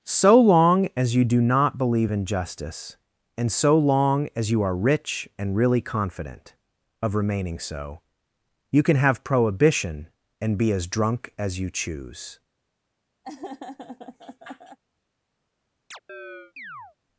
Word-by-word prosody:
So 205 Hz, +6 st, +6 dB
long 180 Hz, -2 st, +5 dB
as 125 Hz, -2 st, -1 dB
you 125 Hz, 0 st, +4 dB
do 120 Hz, 0 st, +1 dB
not 130 Hz, +4 st, +2 dB
believe 115 Hz, -4 st, 0 dB
in 100 Hz, -2 st, -3 dB
justice, 90 Hz, -3 st, -8 dB, 0.4 s
and 120 Hz, -1 st, -3 dB
so 150 Hz, +5 st, +3 dB
long 140 Hz, 0 st, +1 dB
as 115 Hz, -2 st, -4 dB
you 115 Hz, -2 st, +1 dB
are 95 Hz, -2 st, -2 dB
rich 130 Hz, +11 st, -2 dB
and 100 Hz, 0 st, -5 dB
really 125 Hz, +1 st, +2 dB
confident 90 Hz, -, -8 dB, 0.5 s
of 110 Hz, -2 st, -3 dB
remaining 100 Hz, -5 st, -4 dB
so, 70 Hz, +1 st, -10 dB, 0.7 s
you 145 Hz, +2 st, +5 dB
can 155 Hz, +1 st, +2 dB
have 135 Hz, -4 st, +1 dB
Prohibition 110 Hz, -, 0 dB, 0.3 s
and 110 Hz, -2 st, -3 dB
be 115 Hz, -2 st, +1 dB
as 90 Hz, -4 st, -4 dB
drunk 110 Hz, +4 st, -4 dB
as 95 Hz, -3 st, -6 dB
you 95 Hz, -1 st, -6 dB
choose. 70 Hz, -10 st, -9 dB
115 Hz, 115 wpm, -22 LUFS, 95-135 Hz, 0.7 s, So